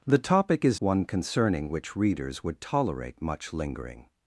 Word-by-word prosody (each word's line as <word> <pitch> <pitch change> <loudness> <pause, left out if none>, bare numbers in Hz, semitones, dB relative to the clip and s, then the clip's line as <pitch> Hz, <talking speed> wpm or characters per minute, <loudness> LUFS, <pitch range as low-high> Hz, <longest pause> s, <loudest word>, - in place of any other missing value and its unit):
The 140 +1 +6
topic 180 -2 +3
is 130 -5 +4
one 95 -1 +2
concerning 90 -2 0
which 80 +1 -6
readers 85 -11 -1
would - - -6
tolerate 75 - -2
much 75 -1 -6
lingering. 65 -6 -8
90 Hz, 155 wpm, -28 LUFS, 75-120 Hz, -, The